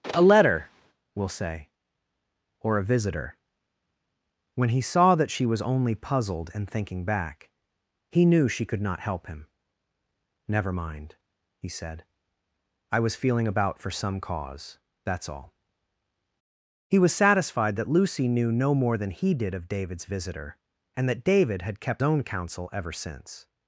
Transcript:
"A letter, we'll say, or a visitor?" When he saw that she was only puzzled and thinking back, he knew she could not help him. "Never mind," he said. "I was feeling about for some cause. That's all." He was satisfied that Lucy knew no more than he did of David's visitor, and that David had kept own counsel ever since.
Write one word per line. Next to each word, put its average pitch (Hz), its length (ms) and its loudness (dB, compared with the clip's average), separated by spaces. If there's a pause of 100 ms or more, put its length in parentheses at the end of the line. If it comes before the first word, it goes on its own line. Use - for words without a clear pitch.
(120)
"A 170 80 4
letter, 175 460 8 (480)
we'll 98 140 -2
say, 80 400 -8 (880)
or 110 180 0
a 101 60 0
visitor?" 95 540 -2 (1160)
When 123 140 2
he 127 120 0
saw 180 340 4
that 151 160 0
she - 140 -2
was 113 160 0
only 123 340 0
puzzled 98 580 -4
and 104 160 -6
thinking 92 360 -6
back, 90 440 -4 (600)
he 175 160 4
knew 170 240 6
she 107 160 -4
could 101 160 -4
not 95 200 -2
help 95 260 -4
him. 76 180 -14 (1040)
"Never 104 240 -2
mind," 80 440 -8 (420)
he - 100 -12
said. 82 380 -12 (840)
"I 113 80 2
was 113 160 0
feeling 120 320 0
about 101 300 0
for - 140 -8
some 98 280 -4
cause. 73 600 -10 (240)
That's 90 260 -6
all." 71 240 -14 (1400)
He 196 80 4
was 180 160 6
satisfied 175 640 2
that 113 200 -2
Lucy 175 320 2
knew 120 240 2
no 131 220 2
more 120 240 2
than 98 140 -4
he 190 240 0
did 104 180 -4
of 87 140 -10
David's 90 380 -6
visitor, 85 520 -8 (380)
and 131 120 -2
that 123 160 -4
David 160 380 2
had 101 180 -8
kept - 240 -4
own 147 220 2
counsel 90 480 -6
ever 85 200 -6
since. - 540 -12 (220)